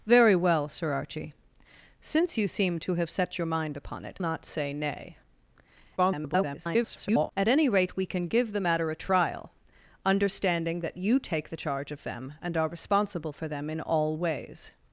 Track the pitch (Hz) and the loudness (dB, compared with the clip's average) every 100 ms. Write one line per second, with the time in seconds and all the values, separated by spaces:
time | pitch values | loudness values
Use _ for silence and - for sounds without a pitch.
0 | - 247 226 180 175 160 147 - 160 139 | 8 8 8 6 4 2 0 -4 -2 -2
1 | 143 156 151 - _ _ - - - _ | -4 -8 -10 -14 _ _ -20 -20 -20 _
2 | - 311 349 - 202 - 190 170 - 175 | -2 0 2 0 -2 0 0 0 -2 -2
3 | 170 - 180 - 165 160 156 143 - 110 | 0 0 -2 -2 -2 -2 -2 -6 -10 -10
4 | 92 - 170 160 - - 143 143 151 - | -10 -4 -4 -4 -6 -4 -4 -4 -4 -6
5 | - - _ _ _ _ _ _ - - | -12 -18 _ _ _ _ _ _ -10 0
6 | 185 151 147 180 151 143 170 165 233 - | 0 0 0 0 0 -4 0 0 0 -6
7 | - 220 - - 196 285 294 196 180 - | 0 2 2 0 2 4 4 4 2 -2
8 | 185 180 175 226 233 202 175 165 160 156 | -2 -2 0 0 0 0 0 0 -2 -4
9 | - 185 151 - - _ _ - - - | 0 2 2 -2 -12 _ _ -20 -20 -4
10 | 190 196 196 - 185 170 165 170 165 175 | 0 2 2 0 0 0 -2 -2 -6 -4
11 | 190 262 - 160 - - 156 139 143 143 | 2 2 2 -4 -4 -6 -4 -4 -6 -8
12 | - 113 131 147 175 165 160 165 - 202 | -8 -8 -10 -8 -4 -2 -2 -4 0 0
13 | 208 165 151 - 160 147 151 160 - 160 | 2 -4 -6 -8 -6 -4 -4 -6 0 0
14 | 156 156 170 135 101 - - _ _ | 0 0 -2 -2 -8 -12 -14 _ _